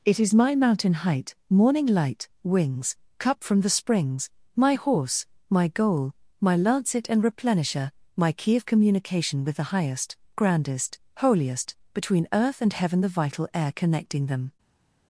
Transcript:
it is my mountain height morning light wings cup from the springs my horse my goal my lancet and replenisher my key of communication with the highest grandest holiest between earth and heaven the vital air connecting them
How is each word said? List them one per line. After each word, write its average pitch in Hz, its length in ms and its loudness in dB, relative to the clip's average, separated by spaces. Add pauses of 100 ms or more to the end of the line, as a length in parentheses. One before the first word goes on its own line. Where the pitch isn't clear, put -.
it 208 160 2
is 208 140 2
my 247 220 4
mountain 202 500 2
height 139 300 -2 (120)
morning 262 380 4
light 165 420 0 (160)
wings 151 520 -2 (240)
cup 262 240 -2
from 196 180 2
the 196 80 0
springs 139 600 -2 (240)
my 269 180 4
horse 220 560 -2 (240)
my 180 160 2
goal 156 460 -2 (280)
my 180 160 2
lancet 233 520 0
and 220 120 0
replenisher 175 720 -2 (240)
my 170 160 2
key 214 240 0
of 247 100 -2
communication 190 800 0
with 147 120 -4
the 151 180 -6
highest 143 460 -4 (180)
grandest 151 600 -2 (180)
holiest 156 600 0 (180)
between 175 400 -2
earth 247 260 0
and 214 140 0
heaven 180 260 0
the 185 160 -2
vital 156 380 -2
air 151 200 -2
connecting 151 520 -2
them 131 260 -6 (640)